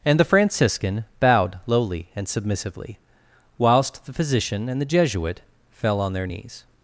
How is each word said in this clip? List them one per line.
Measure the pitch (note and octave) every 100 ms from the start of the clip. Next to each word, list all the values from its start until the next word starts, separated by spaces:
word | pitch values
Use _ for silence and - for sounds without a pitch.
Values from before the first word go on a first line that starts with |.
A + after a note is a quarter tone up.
And | D3+ D#3
the |
Franciscan | E3+ G3 G#3 - A#2+ - G2 G#2 A2+ _
bowed | B2+ A#2 F#2 F#2 -
lowly | A#2 A2+ E2+ E2
and | - G2
submissively, | A#2 G#2 G2+ G2+ - - G#2+ _ _ _ _ _ -
whilst | A#2 B2 C3+ -
the | -
physician | - D3+ B2+ - G2+ A#2+
and | B2+
the |
Jesuit | C#3+ E3+ D#3+ G2 E2 F2 _ _ _
fell | _ A2+ G2+
on | G2
their | F#2 F#2
knees. | F#2 G#2+ - _ _